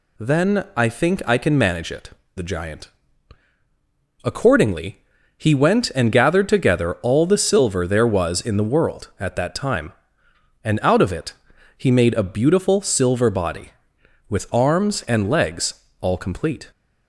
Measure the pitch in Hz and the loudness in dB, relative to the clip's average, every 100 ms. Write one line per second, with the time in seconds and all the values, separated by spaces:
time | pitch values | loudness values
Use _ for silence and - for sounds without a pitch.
0 | _ _ 113 160 185 202 - - 117 - | _ _ -2 0 2 0 -2 -2 -2 0
1 | 170 190 - 127 160 147 101 87 82 - | -2 -2 0 0 2 2 2 -2 -8 -12
2 | - - _ - 87 85 82 76 - _ | -14 -20 _ -12 -8 -6 -8 -12 -18 _
3 | _ _ _ - _ _ _ _ _ _ | _ _ _ -20 _ _ _ _ _ _
4 | _ _ 113 - 220 277 127 82 87 - | _ _ -8 2 4 4 2 -2 -8 -14
5 | _ _ _ _ 156 139 147 226 - 135 | _ _ _ _ 0 4 2 2 -2 -2
6 | 113 120 131 185 202 208 123 85 85 90 | 2 4 4 2 2 0 2 0 -2 -4
7 | 120 139 175 202 - 208 123 95 87 104 | 0 0 2 0 2 2 2 0 0 2
8 | 120 98 85 90 120 101 107 147 120 - | 2 2 0 -4 -2 -2 0 0 -2 -6
9 | - _ 92 - 90 - 139 95 78 _ | -18 _ -8 -6 -8 -6 -6 -6 -8 _
10 | _ _ _ _ _ _ 113 107 156 226 | _ _ _ _ _ _ -4 -2 2 2
11 | 127 85 - - _ _ _ _ 135 123 | 2 -2 -10 -18 _ _ _ _ 2 4
12 | 120 110 92 104 131 185 185 196 - - | 4 2 -4 0 2 2 2 0 0 0
13 | 127 123 120 95 82 82 - _ _ _ | 0 2 0 0 -4 -8 -16 _ _ _
14 | _ _ _ 98 - 117 135 170 208 202 | _ _ _ -6 -2 0 2 2 0 -4
15 | - 113 101 156 85 85 - - _ _ | -2 -2 0 0 -2 -4 -8 -8 _ _
16 | 92 90 98 87 160 143 - _ _ _ | -4 -4 -4 -4 -6 -6 -14 _ _ _